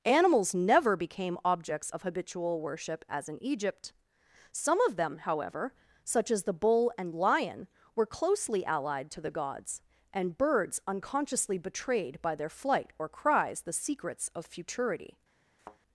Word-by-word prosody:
Animals 265 - +7
never 205 - +6
became 175 +1 -4
objects 165 -4 0
of 165 0 -8
habitual 175 -2 -3
worship 160 0 -6
as 145 +1 -4
in 155 +4 -10
Egypt: 210 -8 -3 0.6
some - - +3
of 480 - +3
them, - - -1
however, - - -3 0.3
such 230 -1 +2
as 210 -5 +2
the 205 - 0
bull 230 +7 +4
and 180 -2 -6
lion, 190 +4 +2 0.3
were 225 -1 +4
closely 275 - 0
allied 145 -2 -2
to - - -10
the - - -5
gods, - - -5 0.3
and 180 -3 -2
birds 285 +3 +2
unconsciously 245 +2 0
betrayed 190 +1 -3
by 165 -2 -1
their 150 +1 -4
flight 270 +10 0
or 155 0 -5
cries 295 -1 +2
the 170 -1 -1
secrets 275 - -4
of 170 - -7
futurity. 240 +10 -5
185 Hz, 145 wpm, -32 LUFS, 165-240 Hz, 0.6 s, Animals